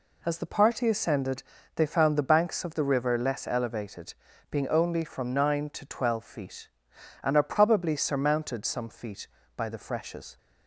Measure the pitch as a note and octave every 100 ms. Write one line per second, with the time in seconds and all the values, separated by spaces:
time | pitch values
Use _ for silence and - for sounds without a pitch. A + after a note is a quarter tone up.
0 | _ _ - E3 F3 - G#3+ A3+ A#3 G#3+
1 | - C#3+ C3 C3 - - _ - D#3 F3
2 | D#3 D3 C#3 D#3 F3 - E3+ D#3 C#3 C3
3 | B2 A#2+ B2+ C3 - B2 A#2+ A2+ G2+ -
4 | E2 - _ - _ D3 C#3 D#3 F3 E3+
5 | D#3+ - B2 C3 D3 D3 D3 - - -
6 | B2 A2+ - - F#2+ - - _ _ -
7 | - - - D3 C#3+ - G#3 G#3 E3+ D3+
8 | - C#3 D3 D3+ D#3 A#2 - - A2+ -
9 | A#2 G2+ - _ _ - A2+ G#2+ - A#2+
10 | - D2+ - - _ _